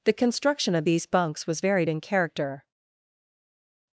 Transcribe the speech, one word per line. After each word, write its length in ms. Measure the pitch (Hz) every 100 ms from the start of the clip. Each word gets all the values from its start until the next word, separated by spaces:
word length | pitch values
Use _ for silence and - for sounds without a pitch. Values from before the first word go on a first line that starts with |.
The 100 | -
construction 600 | 214 240 - 285 294 -
of 140 | 165 156
these 200 | 165 -
bunks 400 | 180 170 151 -
was 140 | 160
varied 320 | 190 196 165
in 140 | 156
character. 640 | - 196 165 - 139 135 _ _ _ _ _ _ _ _ _ _ _ _ _